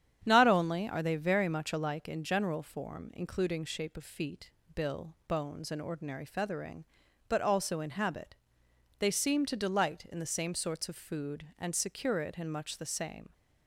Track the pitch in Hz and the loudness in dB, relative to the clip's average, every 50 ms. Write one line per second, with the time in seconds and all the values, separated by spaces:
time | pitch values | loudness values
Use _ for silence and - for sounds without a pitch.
0 | _ _ _ _ - 226 220 233 254 240 196 175 170 165 165 175 202 - - 156 | _ _ _ _ 4 8 8 10 10 10 8 8 6 2 0 0 -2 -2 -2 0
1 | 160 165 160 156 151 180 185 202 202 170 160 156 151 - - 156 156 151 147 160 | 2 2 0 2 4 4 4 4 4 2 0 0 -2 -2 -2 -2 0 -2 -2 -4
2 | _ - 160 160 156 - 185 202 208 185 151 156 147 - - 151 135 - - 170 | _ -6 -6 -6 -2 0 2 2 2 2 -2 -2 -6 -8 -8 -8 -8 -8 -10 -10
3 | 170 - - - 180 - - - 185 170 170 160 160 - - - 156 156 _ 160 | -12 -12 -8 -8 -8 -4 0 0 0 0 0 -4 -4 -6 -4 -6 -6 -6 _ -12
4 | 151 - - - 165 143 170 - - - _ _ _ - - 165 156 143 139 - | -14 -12 -6 -6 -6 -6 -6 -10 -16 -20 _ _ _ -10 -4 -2 -2 -2 -2 -4
5 | - 160 - _ _ - 170 156 147 143 - - 160 - 160 151 151 - 170 151 | -8 -12 -14 _ _ -2 0 0 0 -4 -8 -8 -6 -6 -6 -6 -4 -6 -6 -6
6 | 160 143 135 135 147 - - 180 208 202 180 147 151 156 - 170 160 _ _ _ | -6 -8 -6 -8 -10 -6 -2 -2 -2 -2 -2 -6 -6 -8 -10 -12 -16 _ _ _
7 | _ _ _ _ _ _ 226 - - 208 202 196 190 - 180 156 151 151 - 190 | _ _ _ _ _ _ 0 2 4 4 4 4 2 0 -2 -2 -2 -4 -2 0
8 | 214 190 147 85 - - - _ _ _ _ _ _ _ _ _ _ _ _ _ | 0 0 -2 -4 -12 -14 -18 _ _ _ _ _ _ _ _ _ _ _ _ _
9 | 208 202 196 - - 277 285 294 285 - 262 208 208 190 190 202 185 151 151 - | 0 2 2 2 2 4 4 4 2 0 0 0 0 2 4 4 2 2 0 -8
10 | - - - 170 165 - - - 165 170 175 - - 170 160 - - - 165 - | -14 -8 -6 -6 -4 -2 -2 -2 -2 -2 -2 -2 -2 -2 -4 -4 -6 -8 -8 -12
11 | - - 165 151 143 143 147 151 156 151 - - 175 175 165 - - 196 _ - | -8 -6 -4 -4 -4 -4 -6 -8 -10 -18 -10 -6 -4 -2 0 0 0 -2 _ -2
12 | - 269 220 170 151 - - 175 165 160 151 151 156 - - - 160 - - - | 0 0 2 2 0 -2 -4 -6 -4 -4 -4 -4 -6 -8 -8 -8 -6 -6 -4 -4
13 | 165 156 - - 55 - - _ _ _ _ _ _ | -4 -6 -8 -14 -18 -18 -20 _ _ _ _ _ _